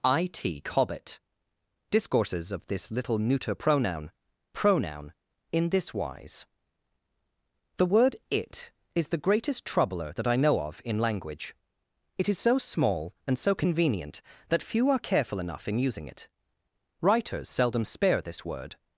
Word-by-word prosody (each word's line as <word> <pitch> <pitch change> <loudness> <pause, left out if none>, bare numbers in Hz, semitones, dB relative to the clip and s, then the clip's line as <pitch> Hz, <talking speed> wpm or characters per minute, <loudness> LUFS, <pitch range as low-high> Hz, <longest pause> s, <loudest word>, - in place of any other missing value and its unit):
I 130 +7 +4
T. 90 - -3
Cobbett - - -1 0.7
discourses 85 +1 +2
of 95 -5 -6
this 100 -1 -3
little 115 -1 -2
neuter 130 +5 0
pronoun 105 - 0 0.4
pronoun 75 +1 +1 0.4
in 165 +1 +1
this 190 -1 0
wise: 75 - -5 1.3
"The 180 - +5
word 225 +8 +5 0.2
it 480 -1 -2 0.2
is 165 -3 +1
the 190 +7 +2
greatest 280 0 0
troubler 85 -5 0
that - - -5
I 120 0 +3
know 150 +3 +4
of 75 +2 -8
in 115 -3 -3
language. 100 -10 -3 0.6
It 185 - +1
is 205 -3 +3
so 240 +2 +5
small 95 - +1
and 130 -1 +1
so 200 +9 +4
convenient 160 - 0 0.3
that 170 - +2
few 240 +5 +1
are 230 - +2
careful 105 -6 -5
enough 85 -5 -7
in 105 +1 -1
using 120 - -2
it. 65 - -11 0.7
Writers 215 +6 +2
seldom 120 -2 +1
spare - - +2
this - - -3
word. - - -8
125 Hz, 145 wpm, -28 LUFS, -, 1.3 s, The